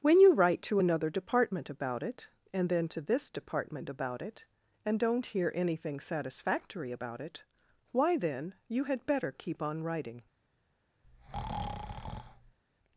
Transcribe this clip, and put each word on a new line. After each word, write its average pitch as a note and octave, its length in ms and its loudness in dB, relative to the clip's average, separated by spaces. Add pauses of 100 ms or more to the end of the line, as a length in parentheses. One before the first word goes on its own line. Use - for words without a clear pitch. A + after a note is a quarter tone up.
When D#4+ 180 8
you F#4+ 140 12
write F3+ 300 4
to G3+ 160 2
another E3 340 4
Department F#3+ 580 0
about C3 340 -4
it, - 260 -8 (240)
and F#3 160 0
then E3+ 200 2
to D#3+ 120 -6
this A3 280 -2
Department C#3+ 600 -6
about C3 320 -6
it, - 240 -12 (400)
and A3 120 0
don't A#3 280 0
hear F3+ 280 0
anything E3 460 -2
satisfactory D3+ 960 -6
about A#2 260 -8
it, D#3 240 -12 (480)
why D#4 260 2
then D#3+ 380 -4 (140)
you B3 160 -2
had C4 240 -4
better C4 240 0
keep - 280 -8
on D#3 220 -4
writing. D3 400 -6 (2750)